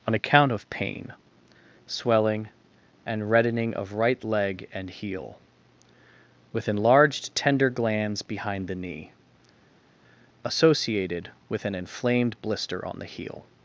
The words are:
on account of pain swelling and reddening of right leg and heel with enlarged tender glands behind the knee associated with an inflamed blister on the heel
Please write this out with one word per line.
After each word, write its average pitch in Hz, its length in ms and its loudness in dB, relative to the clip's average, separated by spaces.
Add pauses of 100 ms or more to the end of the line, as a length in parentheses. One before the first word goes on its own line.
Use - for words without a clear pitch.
on 113 60 0
account 139 380 6
of - 180 -6
pain - 440 -8 (760)
swelling 110 600 2 (580)
and 107 240 -4
reddening 117 440 4
of 101 200 -6
right 117 300 0
leg 101 480 -2
and 92 180 -8
heel 90 460 -10 (1160)
with 113 160 -2
enlarged 123 680 4
tender 135 320 2
glands 107 540 -2
behind 98 460 -6
the 92 80 -6
knee 85 340 -10 (1300)
associated 101 840 2 (200)
with 110 160 -4
an 101 100 -4
inflamed 120 680 0
blister 101 440 -6
on - 140 -8
the 95 60 -10
heel - 400 -12 (200)